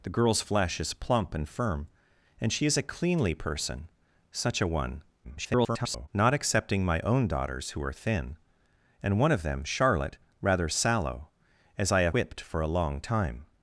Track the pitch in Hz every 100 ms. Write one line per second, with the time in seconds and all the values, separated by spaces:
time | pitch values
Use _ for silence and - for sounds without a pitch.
0 | 98 95 117 107 - 104 87 - 80 -
1 | - 123 90 80 73 - 120 73 76 _
2 | _ _ _ _ 113 - 147 147 - -
3 | 170 175 101 78 - 73 - 65 80 _
4 | _ _ _ - 120 - 92 78 62 -
5 | - _ - - - 123 117 117 120 -
6 | - 101 113 143 - 110 - 98 92 82
7 | 78 131 110 67 65 64 - - 69 67
8 | - 104 65 73 _ _ _ _ _ _
9 | 101 101 151 123 80 69 69 - 131 90
10 | 67 - _ _ 98 90 80 - 117 117
11 | 71 65 78 _ _ _ _ - 98 98
12 | 85 123 - - - 82 78 87 80 71
13 | - 113 80 60 - _